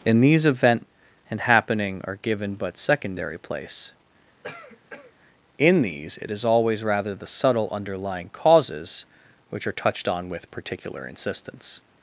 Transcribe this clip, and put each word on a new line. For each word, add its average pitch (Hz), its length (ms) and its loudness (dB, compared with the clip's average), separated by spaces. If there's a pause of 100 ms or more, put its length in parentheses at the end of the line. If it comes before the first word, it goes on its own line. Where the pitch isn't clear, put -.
In 113 180 6
these 151 240 6
event 123 400 4 (440)
and 110 120 -6
happening 107 640 2
are 98 160 -8
given 101 340 -2
but 98 240 -6
secondary 90 580 -2
place; - 540 -8 (1700)
in 165 240 6
these 78 380 -6
it - 100 -8
is 104 140 -6
always 113 380 2
rather 104 320 -2
the - 120 -12
subtle 117 440 0
underlying 95 640 -6
causes 139 720 2 (460)
which 107 160 -6
are 104 60 -4
touched - 360 -2
on 90 200 -4
with 90 220 -10
particular - 560 -10
insistence. - 760 -8 (220)